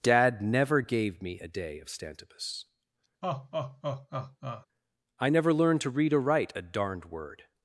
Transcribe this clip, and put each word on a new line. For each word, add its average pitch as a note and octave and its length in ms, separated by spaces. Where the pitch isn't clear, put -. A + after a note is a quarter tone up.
Dad A#2+ 380
never C3 400
gave G#2+ 420
me F2+ 180
a E2+ 80
day E2 320
of - 80
stantibus. - 760
I C3 100
never D#3+ 240
learned D#3+ 280
to C#3+ 80
read D3 220
or D3 80
write C3+ 340
a F#2 60
darned F#2 460
word. D#2 380